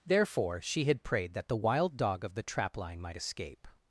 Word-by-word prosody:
Therefore 185 - +3
she 155 - 0
had 145 -5 +3
prayed 90 -1 0
that - - -5
the 125 - +1
wild 135 - +3
dog 95 -6 0
of 105 -4 -6
the - - -5
trapline 85 0 -3
might 85 0 -9
escape. 85 - -7
105 Hz, 200 wpm, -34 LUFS, -, -, Therefore